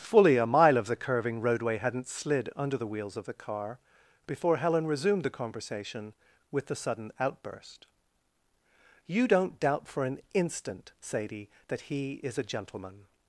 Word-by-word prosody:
Fully 205 - +8
a 120 -2 +4
mile 150 +5 +8
of 120 -3 +1
the 120 - -1
curving 120 -3 -1
roadway 115 -1 +1
hadn't 125 +3 -3
slid 145 -5 -1
under 140 0 -2
the 120 -4 -4
wheels 105 -2 -7
of - - -8
the - - -8
car 105 +3 -8 0.5
before 170 -2 +2
Helen 165 -1 +2
resumed 175 +6 +2
the 135 - 0
conversation 110 -2 -8 0.4
with 140 -1 -2
the - - -4
sudden 115 -3 -5
outburst: 130 +1 -6 1.2
"You 225 +9 +3
don't 185 -6 +4
doubt 145 -1 +1
for 140 - -3
an 130 +1 -3
instant, 175 -6 -2
Sadie, 105 -1 -6 0.2
that - - -4
he 140 -2 -5
is 140 +1 -4
a - - +1
gentleman!" 100 -3 -9
125 Hz, 165 wpm, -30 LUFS, 110-150 Hz, 1.2 s, Fully